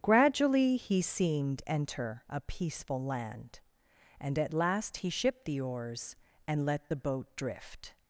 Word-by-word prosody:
Gradually 265 +3 +7
he 195 -6 +1
seemed 150 -7 0
enter 135 -5 -3
a 145 - -4
peaceful 140 -5 -5
land, 120 -5 -6 0.6
and 140 +1 -3
at 155 0 0
last 180 +6 +1
he 180 - -2
shipped 255 +8 +1
the 145 -3 -2
oars, 120 -2 -6 0.3
and 150 -2 0
let 145 +1 -1
the 160 - 0
boat 135 -2 -3
drift. - - -8
150 Hz, 140 wpm, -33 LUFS, 135-190 Hz, 0.6 s, Gradually